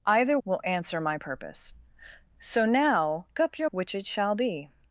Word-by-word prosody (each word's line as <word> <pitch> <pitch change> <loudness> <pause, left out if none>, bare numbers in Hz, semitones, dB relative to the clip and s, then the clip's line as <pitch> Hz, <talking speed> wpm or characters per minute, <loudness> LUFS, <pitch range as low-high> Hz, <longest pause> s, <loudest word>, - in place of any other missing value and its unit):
Either 240 +8 +5
will 185 -1 -2
answer 175 -2 -1
my 155 -1 -1
purpose. 135 -3 -4 0.7
So 225 -1 +3
now 220 - +3
up 325 -1 +1
your 310 0 +1
which 185 - -2
it 195 0 -5
shall 205 0 +1
be. 175 - -3
195 Hz, 160 wpm, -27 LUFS, 165-245 Hz, 0.7 s, Either